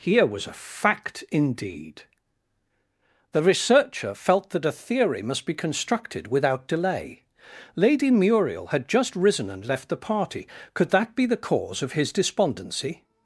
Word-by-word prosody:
Here -, -, +5 dB
was -, -, -5 dB
a -, -, -13 dB
Fact -, -, -2 dB
indeed! 100 Hz, -, -3 dB, 1.3 s
The 155 Hz, -, +2 dB
Researcher 235 Hz, -, +4 dB
felt 190 Hz, -, +1 dB
that 175 Hz, -3 st, -3 dB
a 155 Hz, -, +2 dB
Theory 235 Hz, -, -1 dB
must 130 Hz, +7 st, -4 dB
be 170 Hz, -, -2 dB
constructed 165 Hz, -, -4 dB
without 130 Hz, +1 st, 0 dB
delay. 180 Hz, +3 st, -3 dB, 0.5 s
Lady 285 Hz, -2 st, +4 dB
Muriel 215 Hz, -3 st, +3 dB
had 140 Hz, -4 st, -2 dB
just 245 Hz, -, +1 dB
risen 185 Hz, -, +2 dB
and 95 Hz, 0 st, -12 dB
left 130 Hz, +2 st, -4 dB
the -, -, -1 dB
party. 210 Hz, -5 st, -4 dB, 0.3 s
Could 180 Hz, -, +1 dB
that 220 Hz, +4 st, +2 dB
be 255 Hz, -1 st, +2 dB
the 235 Hz, -2 st, +1 dB
cause 485 Hz, -, -3 dB
of -, -, -4 dB
his -, -, -1 dB
despondency? -, -, -2 dB
180 Hz, 150 wpm, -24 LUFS, 135-225 Hz, 1.3 s, Here